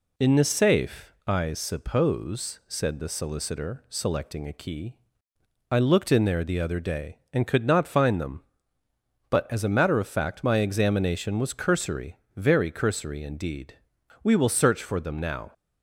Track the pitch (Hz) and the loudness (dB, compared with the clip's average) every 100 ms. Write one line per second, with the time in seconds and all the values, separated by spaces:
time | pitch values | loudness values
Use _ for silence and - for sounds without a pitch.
0 | _ _ 131 139 143 - 208 110 62 - | _ _ 4 6 4 4 4 4 0 -10
1 | - _ - 95 82 78 - 82 - 123 | -20 _ -2 0 0 -4 -6 -6 -2 0
2 | 165 65 64 107 - - _ - 80 76 | 2 0 -6 -8 -8 -12 _ -4 -4 -4
3 | 80 - 76 76 - 76 78 127 _ - | -8 -6 -6 -6 -6 -6 -6 -8 _ -6
4 | 98 78 - 78 73 - - 76 107 - | -2 -4 -6 -10 -10 -10 -10 -8 -10 -12
5 | _ _ _ _ _ _ _ 123 127 185 | _ _ _ _ _ _ _ 2 4 4
6 | - 123 104 85 85 90 85 87 85 76 | 4 2 4 0 0 -2 -2 -2 -4 -6
7 | 76 - _ 123 123 127 117 170 - 143 | -8 -16 _ -4 0 0 2 2 2 2
8 | 135 95 71 69 _ _ _ _ _ _ | 2 0 -4 -8 _ _ _ _ _ _
9 | _ _ _ 113 - 113 104 107 190 131 | _ _ _ 0 0 -4 0 2 4 2
10 | 95 - 82 - 127 110 104 98 104 101 | 0 -2 -4 -2 0 2 2 2 2 2
11 | 92 85 - 104 131 - - 180 - 69 | 2 0 -2 -2 -4 -4 0 0 -2 -6
12 | 65 - _ - 110 165 87 - 113 - | -8 -14 _ -2 2 2 0 0 -2 -2
13 | 76 73 73 76 90 71 65 - _ _ | -8 -8 -8 -6 -6 -6 -12 -20 _ _
14 | _ - 214 220 123 - 131 110 - 92 | _ -4 2 4 4 4 4 2 -2 -4
15 | 80 76 82 65 53 _ _ _ | -4 -4 -4 -6 -10 _ _ _